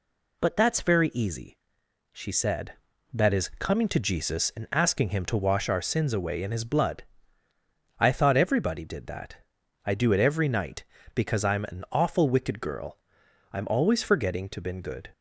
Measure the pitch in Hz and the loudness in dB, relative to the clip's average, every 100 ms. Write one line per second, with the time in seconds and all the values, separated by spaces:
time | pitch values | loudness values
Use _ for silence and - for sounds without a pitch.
0 | _ _ _ _ 170 - 233 - - 170 | _ _ _ _ -2 2 2 2 2 4
1 | 165 120 107 80 - _ _ _ _ _ | 4 0 -2 -4 -12 _ _ _ _ _
2 | _ - - - 107 85 87 - _ _ | _ -12 -4 -2 0 -2 -6 -12 _ _
3 | _ 110 107 95 - - - 202 226 147 | _ 2 4 4 -2 -6 0 2 2 0
4 | 104 85 - 82 - - 113 143 170 - | 0 -2 -2 -2 -4 -6 -4 0 0 0
5 | 107 104 87 110 95 98 - 95 - 160 | 0 0 0 0 2 0 0 -2 -2 -2
6 | 151 107 85 82 98 117 117 151 104 78 | 0 -2 -2 -4 -4 -4 0 0 0 -2
7 | - - _ _ _ _ _ _ _ _ | -16 -20 _ _ _ _ _ _ _ _
8 | 120 - 143 127 180 262 101 80 80 73 | 2 4 4 4 4 2 0 -4 -8 -10
9 | 60 76 - - _ _ _ _ - 104 | -10 -12 -12 -18 _ _ _ _ -4 2
10 | 120 98 127 156 151 113 85 - - - | 4 6 4 2 0 0 -4 -10 -18 -20
11 | - - 110 104 98 101 104 90 - 139 | -6 -4 -2 0 0 -2 -4 -10 -4 0
12 | 170 - 147 127 - - 78 64 - - | 0 2 2 2 0 -6 -6 -6 -8 -12
13 | _ _ _ _ _ 98 101 113 175 233 | _ _ _ _ _ -8 -2 2 2 2
14 | - 190 92 90 95 - 90 92 80 64 | 2 2 2 -4 -6 -8 -6 -6 -8 -10
15 | - _ | -12 _